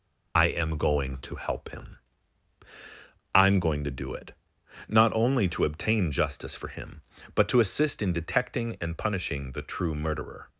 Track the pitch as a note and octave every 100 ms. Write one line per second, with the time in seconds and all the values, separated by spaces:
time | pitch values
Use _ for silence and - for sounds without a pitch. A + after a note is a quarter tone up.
0 | _ _ _ - E2+ D2 D#2+ D2+ D#2 D2
1 | C2+ C#2 - D2 - B1+ - - - -
2 | _ _ _ _ _ _ - - - -
3 | - _ _ F#2+ G2 G2 E2+ D2 C#2+ B1+
4 | C2 A#1+ - - _ _ _ - - A2
5 | A2+ A2 A#2+ C3+ F#2 - D2+ D2+ - A2
6 | E2+ C#2+ D2+ - C2 - - - - -
7 | _ - - - G2+ B2 A2 - D3+ -
8 | G2 E2+ D#2 C3 - - A#2 G#2+ E2+ E2
9 | G#2+ G2 - C#2+ C2+ D2 C#2+ - F2 D2+
10 | D#2 D2+ C2+ G#1+ -